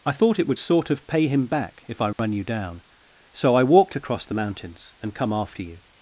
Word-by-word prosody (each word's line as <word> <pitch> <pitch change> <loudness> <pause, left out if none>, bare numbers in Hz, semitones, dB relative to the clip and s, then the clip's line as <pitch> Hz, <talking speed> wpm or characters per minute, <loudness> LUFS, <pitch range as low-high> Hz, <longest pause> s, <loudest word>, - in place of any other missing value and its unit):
I 145 - 0
thought 220 +8 +2
it 175 - +1
would - - -1
sort 165 -3 +1
of 145 0 -2
pay 155 -1 +2
him 135 -2 0
back 150 +2 -5
if 115 - -10
I 105 - +1
run 110 +1 -3
you 100 -1 -3
down. 95 -6 -7 0.5
So 125 - +2
I 125 - +6
walked 185 +8 +6
across 130 -4 -5
the - - -7
mountains 95 -5 -7
and 105 -1 -8
come 105 - -2
after 105 -2 -5
you." 85 0 -16
115 Hz, 240 wpm, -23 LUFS, 105-145 Hz, 0.5 s, I